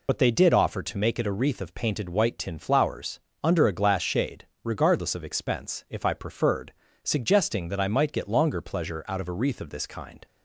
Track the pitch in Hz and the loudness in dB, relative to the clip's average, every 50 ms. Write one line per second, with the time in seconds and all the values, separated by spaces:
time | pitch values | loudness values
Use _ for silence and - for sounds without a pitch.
0 | _ - 123 - 135 123 117 - 180 175 127 104 90 85 - 98 85 - - 98 | _ -2 0 4 2 2 4 6 6 6 6 6 4 2 0 -4 -6 -4 -4 0
1 | 101 117 117 - - 104 98 98 123 147 127 - 95 - _ - - 110 98 - | 0 0 0 0 -2 -2 -2 0 0 -2 -2 -4 -8 -8 _ -4 -2 -2 -2 -2
2 | 98 90 87 98 113 120 - - - 98 82 80 - - 135 135 110 73 62 60 | -6 -2 0 2 2 0 0 -4 -8 -8 -8 -8 -2 0 2 2 2 2 -2 -8
3 | - - - - _ _ _ _ - 156 180 170 139 107 90 90 101 101 98 90 | -12 -12 -14 -14 _ _ _ _ 0 2 4 4 4 4 4 2 2 4 4 2
4 | - - - 127 95 - 80 - - _ _ _ _ 117 110 - 151 175 180 123 | 0 -2 0 0 -2 -2 -6 -14 -20 _ _ _ _ -6 0 2 2 2 2 2
5 | 90 - - 87 78 78 - - - - 117 65 65 - - - _ _ 131 104 | -2 -4 -4 -6 -6 -6 -8 -6 -4 -4 -4 -4 -4 -10 -12 -12 _ _ -8 -2
6 | - 98 80 - - - - - 160 143 95 67 65 - _ _ _ _ _ _ | -2 -2 -2 -2 -8 -12 -4 0 2 2 2 0 -6 -12 _ _ _ _ _ _
7 | _ - - 143 117 - 196 202 175 - - 98 85 82 98 95 98 98 107 127 | _ -2 -2 -2 2 4 2 2 2 0 -4 -4 -2 -2 -2 0 0 2 2 2
8 | 156 147 - 110 87 95 107 127 160 160 101 87 - - - 92 80 87 82 80 | 0 0 -2 -4 -2 2 2 2 2 2 0 -2 -4 -4 -4 -4 -4 -4 -6 -8
9 | - - 95 92 90 87 87 92 123 143 120 - - 76 - 82 - - - - | -6 -4 -4 -4 -2 -4 -2 -2 -2 -2 -2 -4 -8 -10 -8 -8 -8 -8 -10 -12
10 | 71 64 - - - _ _ _ | -12 -12 -16 -20 -20 _ _ _